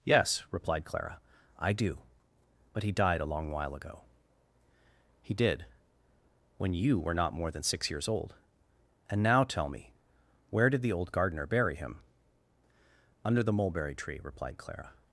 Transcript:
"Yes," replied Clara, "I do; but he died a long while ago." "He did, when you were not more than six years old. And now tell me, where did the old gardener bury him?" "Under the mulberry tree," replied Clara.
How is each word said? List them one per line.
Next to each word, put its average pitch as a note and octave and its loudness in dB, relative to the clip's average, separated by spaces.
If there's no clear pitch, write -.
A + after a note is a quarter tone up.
"Yes," - 4
replied D#2+ -2
Clara, - -6
"I F#2+ 0
do; G2+ 0
but G#2+ -4
he G#2 0
died F2+ 4
a D2+ 0
long D2+ -2
while D2 -4
ago." - -14
"He - -6
did, G2+ 2
when F#2+ 0
you G#2 2
were D#2+ -2
not E2+ 2
more E2 -2
than D#2 -8
six - -2
years D2+ -4
old. - -2
And G#2 2
now B2 6
tell D#2 -2
me, - -14
where A#2 4
did C3 0
the A#2+ 0
old F2 -2
gardener E2+ 0
bury A2 0
him?" C2 -10
"Under A#2 2
the A2 2
mulberry F2 -2
tree," C#2+ -10
replied C2 -10
Clara. - -14